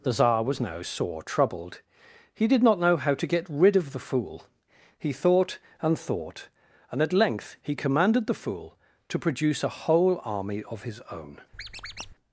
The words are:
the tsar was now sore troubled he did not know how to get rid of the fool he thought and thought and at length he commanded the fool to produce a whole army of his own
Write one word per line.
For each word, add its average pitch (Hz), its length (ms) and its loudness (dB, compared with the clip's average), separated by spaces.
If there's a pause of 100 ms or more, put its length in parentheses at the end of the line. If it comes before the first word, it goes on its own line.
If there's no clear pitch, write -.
the 127 100 0
tsar 117 300 4
was 135 160 -2
now 87 220 -4
sore 87 400 -6
troubled 87 600 -2 (520)
he 220 140 0
did 233 160 6
not 220 160 6
know 175 180 4
how 143 160 0
to 143 140 -2
get 170 220 -2
rid 170 260 6
of 151 180 2
the 135 60 -6
fool 87 440 -4 (540)
he 147 160 -4
thought 180 460 2 (200)
and 160 180 2
thought 87 520 -6 (420)
and 127 100 -2
at 156 120 0
length 180 480 0
he 147 140 -4
commanded 185 500 2
the 226 80 -2
fool 87 440 -8 (320)
to 156 100 -4
produce 151 440 0
a 135 60 -2
whole 175 540 2
army 101 400 -4
of - 200 -10
his 107 180 -10 (100)
own 73 300 -14 (920)